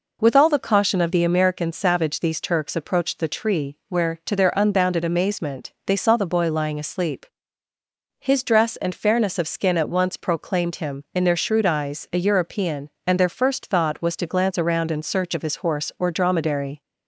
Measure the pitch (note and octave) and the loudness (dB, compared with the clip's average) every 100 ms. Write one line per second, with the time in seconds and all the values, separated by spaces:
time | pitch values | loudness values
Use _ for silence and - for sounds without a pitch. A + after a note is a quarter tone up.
0 | _ _ A3+ C#4 D#4 D4 - G#3 G3+ F3+ | _ _ 4 6 4 2 2 2 2 0
1 | E3+ E3+ E3+ F3 F#3 F3+ E3+ - F#3 F3 | 2 2 2 2 2 0 -4 -2 -2 0
2 | D#3 - E3 D#3+ - E3 D3 E3 - F3+ | 0 0 -4 -4 -2 -2 0 -6 -2 -2
3 | E3+ - D#3 - A3 F3 C#3 - _ F3+ | -2 -4 -6 -4 -2 0 -2 -8 _ -2
4 | E3 E3 - F#3+ F#3 - G#3 F#3+ F#3 E3+ | -2 -4 -4 0 2 2 2 2 2 0
5 | E3 F3 F#3+ G3+ D3+ C3+ - _ - G3 | 0 0 0 -2 -6 -8 -12 _ -4 0
6 | - A3+ F3+ F3 E3+ D#3 D#3 D3+ D3 - | 2 0 2 0 0 0 -2 -4 -6 -2
7 | F3 C#3 - _ _ _ _ _ _ _ | -2 -4 -12 _ _ _ _ _ _ _
8 | _ _ - C4+ - A3 A3+ - F#3 - | _ _ 0 0 4 2 2 -2 -6 -2
9 | G#3 A#3 G3+ - D#3+ - F#3 F3 D3+ F3+ | 0 2 0 -2 -6 -2 0 2 0 0
10 | F#3 - - E3 - F3+ F3 - D3+ C#3 | 0 -2 -4 -4 -2 -2 -2 -4 -6 -6
11 | - F3 F3+ E3+ - A3 G3+ D3+ C#3+ D3 | -6 0 2 0 0 2 2 0 -2 -8
12 | - F3+ F#3 G3+ E3+ - F3+ C#3+ C#3+ _ | -4 -2 2 2 0 -2 -2 -4 -8 _
13 | - F#3 F3+ - C4 C4 - F#3 D#3+ - | -2 2 0 2 -2 -2 -2 0 0 -2
14 | E3+ - E3 F#3 F#3+ F#3 E3 E3 E3 D3+ | -4 -4 -2 0 0 0 0 0 0 -4
15 | - F#3 F3+ D#3+ D#3 - E3+ D3 - _ | -2 -4 -2 -4 -4 -4 -2 -2 -6 _
16 | F3+ E3+ F3+ F3+ D3+ C#3+ C#3 D3 _ _ | -4 0 0 2 0 -2 -4 -8 _ _